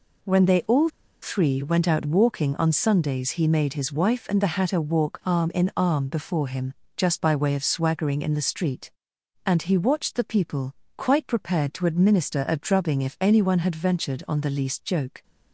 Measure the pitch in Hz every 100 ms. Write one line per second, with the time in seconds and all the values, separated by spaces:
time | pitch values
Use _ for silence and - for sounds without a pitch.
0 | _ _ - 190 185 180 - 254 320 _
1 | _ _ - - 151 135 143 170 170 156
2 | 151 170 233 - 139 139 160 160 226 196
3 | 143 131 127 - 156 160 147 151 131 143
4 | 196 240 - 202 185 180 185 180 151 160
5 | 151 - - 175 165 180 185 - 180 151
6 | 135 156 - 170 135 131 131 - - -
7 | 180 - 160 147 143 139 - - 165 160
8 | 151 143 156 151 - - 165 127 - _
9 | _ _ _ _ - 170 170 190 196 302
10 | - - 226 214 170 143 131 - - -
11 | - 294 - 233 - 175 143 - 175 165
12 | 196 202 - 143 - 160 - 190 175 139
13 | 135 - 196 220 190 180 180 160 185 180
14 | - 131 - 151 143 139 131 - - 175
15 | 131 - _ _ _